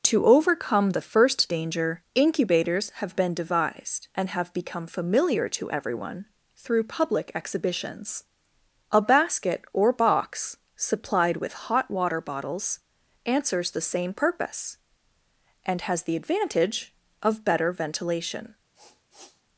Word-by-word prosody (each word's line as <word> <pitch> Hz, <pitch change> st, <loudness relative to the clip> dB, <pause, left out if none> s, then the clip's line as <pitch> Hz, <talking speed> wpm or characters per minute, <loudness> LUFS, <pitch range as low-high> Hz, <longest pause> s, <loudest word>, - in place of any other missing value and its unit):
To 215 Hz, -, +5 dB
overcome 260 Hz, -, +5 dB
the -, -, -2 dB
first 245 Hz, +4 st, +4 dB
danger, 165 Hz, 0 st, -3 dB
incubators 200 Hz, -, +3 dB
have 200 Hz, -4 st, -7 dB
been 180 Hz, -2 st, +1 dB
devised 170 Hz, -2 st, -2 dB
and 190 Hz, 0 st, -2 dB
have 175 Hz, -3 st, -4 dB
become 175 Hz, -1 st, -6 dB
familiar 190 Hz, -, +1 dB
to -, -, -4 dB
everyone 190 Hz, +3 st, -6 dB, 0.3 s
through 230 Hz, -4 st, 0 dB
public 320 Hz, +7 st, -1 dB
exhibitions. -, -, -2 dB, 0.7 s
A 215 Hz, -, +6 dB
basket 275 Hz, +10 st, +3 dB
or 215 Hz, +6 st, +4 dB
box 230 Hz, -2 st, +1 dB, 0.2 s
supplied 170 Hz, -4 st, +1 dB
with -, -, -6 dB
hot 255 Hz, +3 st, -1 dB
water 180 Hz, -4 st, -1 dB
bottles 145 Hz, +7 st, -4 dB, 0.5 s
answers 235 Hz, -10 st, +1 dB
the -, -, -5 dB
same 180 Hz, +2 st, 0 dB
purpose, 325 Hz, -, -2 dB, 0.9 s
and 180 Hz, -2 st, -2 dB
has 180 Hz, -2 st, -1 dB
the 165 Hz, -1 st, -2 dB
advantage 240 Hz, -, -1 dB, 0.3 s
of 215 Hz, 0 st, 0 dB
better 165 Hz, +1 st, +2 dB
ventilation. 170 Hz, +6 st, -4 dB
185 Hz, 115 wpm, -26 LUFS, 170-235 Hz, 0.9 s, A